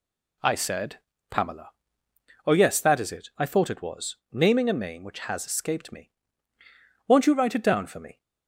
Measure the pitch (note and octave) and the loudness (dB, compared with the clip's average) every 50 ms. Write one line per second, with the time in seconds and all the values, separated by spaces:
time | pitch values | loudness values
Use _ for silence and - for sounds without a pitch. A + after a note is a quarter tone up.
0 | _ _ _ _ _ _ _ _ - C#3 A#2 - - - F#2+ F2+ G2+ B2 - - | _ _ _ _ _ _ _ _ -2 -2 0 0 -4 -6 -4 -6 -6 -8 -12 -18
1 | _ _ _ _ _ _ - - F#2+ E2 D#2+ D#2+ - - _ _ _ _ _ _ | _ _ _ _ _ _ -2 -2 -2 -2 -6 -14 -18 -20 _ _ _ _ _ _
2 | _ _ _ _ _ _ - _ _ D#3 D#3 F3 G3 D3+ - - - D#3 D3+ A#2 | _ _ _ _ _ _ -20 _ _ 2 4 6 4 4 2 2 2 2 2 2
3 | G#2 - F2 - - - _ - D3 - - G3+ F3 - G#2 - - E2 - - | 0 -8 -8 -12 -14 -20 _ -6 -6 0 0 0 0 0 -4 -8 -8 -10 -10 -10
4 | - - - _ _ _ - A#2 D#3+ G3+ A#3 B3+ B3 A#3+ G3+ C3 G2 E2+ E2 E2+ | -12 -12 -12 _ _ _ -2 2 2 4 4 2 0 0 -2 -2 -4 -6 -10 -12
5 | F#2 G2+ - - - - G2 F2 - - - - _ - D#3+ D#3+ - - - D#2+ | -16 -16 -14 -12 -8 -8 -8 -8 -6 -6 -8 -6 _ -4 -6 -6 -8 -14 -18 -18
6 | - _ _ _ _ _ _ _ _ _ _ _ - - _ _ _ _ _ _ | -20 _ _ _ _ _ _ _ _ _ _ _ -20 -20 _ _ _ _ _ _
7 | _ - A#3+ C#4 C4+ D4+ D4 C4+ B3+ A#3+ - A#3+ - - C3+ G2+ F#2 - - - | _ 4 6 6 6 4 4 4 2 0 0 0 2 2 2 2 -2 -8 -12 -14
8 | - - - _ _ _ _ _ _ | -16 -16 -20 _ _ _ _ _ _